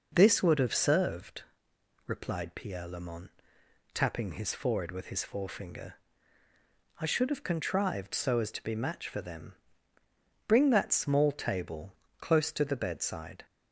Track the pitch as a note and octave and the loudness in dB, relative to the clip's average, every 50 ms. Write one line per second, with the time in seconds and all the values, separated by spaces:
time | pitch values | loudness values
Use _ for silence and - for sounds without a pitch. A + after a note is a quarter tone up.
0 | _ _ - E3 F#3+ A3 - - - E3+ D#3 C#3 C3 A#2 - - - - D3 F3+ | _ _ 6 8 8 8 8 4 4 4 4 4 2 2 2 0 2 4 4 4
1 | F#3 C3 F2 F2 - - _ - - _ _ _ _ _ _ _ _ _ _ _ | 2 0 -4 -8 -10 -14 _ -16 -18 _ _ _ _ _ _ _ _ _ _ _
2 | _ - A2+ - - - G#2 F2+ F2 E2+ _ - - G#2+ F#2 F2+ F2 F2 F2 F2 | _ -6 -6 -6 -4 -4 -4 -4 -4 -6 _ -10 -8 -6 -6 -6 -6 -8 -8 -8
3 | F2 F2 E2 E2 F2+ - _ _ _ _ _ _ _ _ _ _ _ _ _ - | -8 -8 -8 -10 -10 -14 _ _ _ _ _ _ _ _ _ _ _ _ _ 0
4 | C#3 B2 - - A2 F#2+ D#2+ F2+ G#2 - - - - B2+ A2+ G2 F2 E2 F2+ F#2 | 0 0 0 -2 -4 -4 -6 -6 -6 -6 -6 -2 0 0 0 0 -2 -4 -6 -8
5 | - - G2 - - - - G2+ G2 F#2 - - G2+ F2 F2 F2+ F#2+ F#2 - _ | -8 -6 -8 -8 -8 -6 -6 -6 -6 -6 -8 -10 -10 -10 -10 -10 -12 -12 -14 _
6 | _ _ _ _ _ _ _ _ _ _ _ _ _ _ _ _ _ _ _ - | _ _ _ _ _ _ _ _ _ _ _ _ _ _ _ _ _ _ _ -6
7 | D#3+ D#3 - - B3+ B3+ D4 - _ - E3+ E3 - - - F#3+ G3+ F#3+ C3+ G2+ | -4 -4 0 0 0 0 0 -4 _ -4 -2 -2 -2 0 0 0 0 0 -2 -4
8 | G2 - - - - C3 B2 A#2+ A2 - - - _ A2+ A2+ G#2+ A#2+ D3+ E3+ - | -6 -4 -6 -2 0 2 2 2 0 -2 -4 -8 _ -4 -2 -2 -2 -4 -4 -6
9 | - - - G#2 F2 F2 E2 E2 F#2 F#2 - _ _ _ _ _ _ _ _ _ | -12 -8 -6 -6 -6 -6 -8 -8 -10 -14 -16 _ _ _ _ _ _ _ _ _
10 | _ _ _ _ _ _ _ _ _ - G#3+ B3+ D4 C#4+ B3 G3+ - - - - | _ _ _ _ _ _ _ _ _ 4 4 6 6 6 4 4 4 2 -2 -2
11 | - C#3+ C#3 C#3+ D3+ D3 - - - - G2+ F#2 E2+ - F2 D#2 D#2 G2 _ _ | 2 2 4 4 4 4 2 0 -2 -2 -2 -2 -2 -4 -6 -8 -8 -10 _ _
12 | _ _ _ _ - - E3 D#3 D3+ - - - D3 C#3 C#3 A#2+ - F#2 E2 - | _ _ _ _ 0 2 4 4 4 0 -2 -2 0 0 0 -2 -2 -4 -2 -4
13 | - - - E2 D#2+ E2+ F2+ - - _ _ _ _ _ | -6 -6 -6 -8 -8 -10 -12 -16 -20 _ _ _ _ _